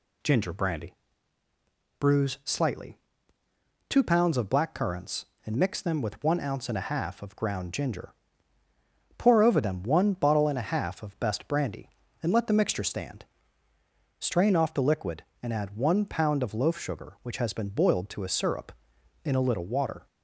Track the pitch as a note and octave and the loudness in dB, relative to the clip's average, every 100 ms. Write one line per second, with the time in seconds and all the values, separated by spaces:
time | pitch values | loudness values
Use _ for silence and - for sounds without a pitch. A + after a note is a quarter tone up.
0 | _ _ - C3 F2+ F2 F#2+ D#2+ D2+ _ | _ _ 2 2 2 -2 -2 -2 -8 _
1 | _ _ _ _ _ _ _ _ _ _ | _ _ _ _ _ _ _ _ _ _
2 | C#3+ C#3+ C#3 - - - D#3+ - - - | 2 4 2 -4 -8 0 0 0 -10 -16
3 | _ _ _ _ _ _ _ _ _ C#4 | _ _ _ _ _ _ _ _ _ 0
4 | - E3+ F3 B2+ G#2 C3+ D#3+ - A2 F2+ | 4 2 4 0 2 0 0 -2 -2 -2
5 | F2 - - _ - A2 F#3+ - E3+ D#3 | -6 -10 -12 _ -4 0 0 -2 -4 -2
6 | A2+ - D3+ E3+ C#3+ C3+ - A#2 - D3 | -4 -2 0 0 -2 -4 -4 -4 -2 -4
7 | F2 - G#2 - G#2+ G2 F2+ - C#3 G2 | -4 -6 -14 -4 -2 -2 -4 -4 -4 -4
8 | - _ _ _ _ _ _ _ _ _ | -10 _ _ _ _ _ _ _ _ _
9 | _ - A#3+ A3+ A3+ F#3 G#2+ F#2 G2 D#3+ | _ 2 6 6 6 4 0 -4 0 2
10 | G3+ F#3+ D3 D3+ D3+ C3+ A2 D#3+ F2 - | 2 2 2 4 2 -2 -2 -2 -2 -6
11 | G2+ - A2+ - - D3 C3+ F#2+ - _ | -14 -2 -2 -2 -2 0 0 -4 -14 _
12 | _ _ D#3+ A3+ A#3 G#3+ G#3 - G2+ G#2 | _ _ 0 2 2 2 2 -2 -4 -4
13 | D2 - - _ _ _ _ _ _ _ | -8 -12 -20 _ _ _ _ _ _ _
14 | _ _ - F3 G#3 F3+ D#3+ - C3 D3+ | _ _ -2 2 4 4 2 2 2 0
15 | F2+ E2 _ _ A#2+ A2+ G2 G2+ C#3 G3 | -2 -6 _ _ -4 -4 -4 -2 0 2
16 | G3+ - D#3 D3 A#2 A2 C#3+ E3 - E2+ | 0 0 0 0 -2 0 0 0 -8 -8
17 | C#2+ - A#2+ - A#2 - G2+ G2 F#3 G2 | -10 -12 -12 -4 -4 -2 -4 0 2 2
18 | G2 - F#2+ - F#3 - - - _ _ | -2 -6 -4 -2 -2 -4 -8 -20 _ _
19 | _ _ D#3 C3 B2+ G2+ F2 B2+ C3+ - | _ _ -2 0 2 0 -2 -4 -4 -6
20 | _ _ | _ _